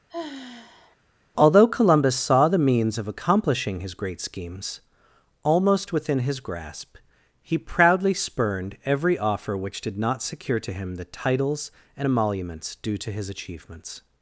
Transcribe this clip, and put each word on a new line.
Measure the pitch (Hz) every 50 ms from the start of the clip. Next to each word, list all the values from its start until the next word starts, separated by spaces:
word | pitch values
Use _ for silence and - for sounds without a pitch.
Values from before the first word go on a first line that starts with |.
| _ _ - 339 330 294 277 269 254 247 240 233 226 226 - - _ _ _ _ _ _ _ _ _ _ _
Although | - 151 156 160 196 220
Columbus | 226 - - 226 185 160 151 135 135 127
saw | - - - 139 127 147
the | 165 185
means | 180 147 135 127 117 110 110 104
of | 120 101 101
accomplishing | 104 - - - 185 220 - - 123 - - 110 95 90
his | 92 92 90
great | - 101 95 87 -
schemes, | - - - 98 87 85 90 95 101 - - - _ _ _ _ _ _ _ _ _ _ _ _ _
almost | 151 160 180 190 196 196 190 - -
within | 170 160 - - 143 131
his | 120 135 139 127
grasp, | - - 87 85 80 78 - - - _ _ - _ _ _ _ _ _ _ _ _
he | - 165
proudly | 160 - - - - 175 170 185 185 190 196 196
spurned | - - - - - 117 104 98 95 92 98 - _ _
every | 135 143 139 156 175 175
offer | 95 101 107 104 98 - - 101
which | 95 95 98 - -
did | - 113 95
not | 101 107 117 127 117
secure | - - 151 - - - 127 110
to | - -
him | 90 95 95 90 92
the | 87 87
titles | _ - - - 131 131 131 135 139 151 147 - - _ _ _ _ _
and | - 139
emoluments | 139 131 117 110 107 101 98 90 87 82 78 - - -
due | _ - 110 107 95
to | - 110
his | 98 107 101 95
achievements. | 98 - - - 87 78 - - 82 80 _ - - - _ _ _ _